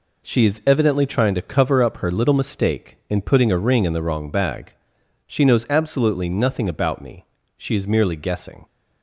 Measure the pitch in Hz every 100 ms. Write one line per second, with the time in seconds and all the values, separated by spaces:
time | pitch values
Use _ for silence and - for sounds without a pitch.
0 | _ _ - - 110 98 - 139 151 143
1 | 139 - 107 92 - - 131 131 120 -
2 | 90 92 127 139 135 - 101 71 - _
3 | _ 101 - 135 120 90 110 127 90 82
4 | 82 78 76 98 90 55 - _ _ _
5 | _ _ _ - 139 120 - 147 160 -
6 | 117 92 87 92 127 - 101 80 85 -
7 | 69 - _ _ _ _ - 107 98 110
8 | 98 80 90 87 - 80 - _ _ _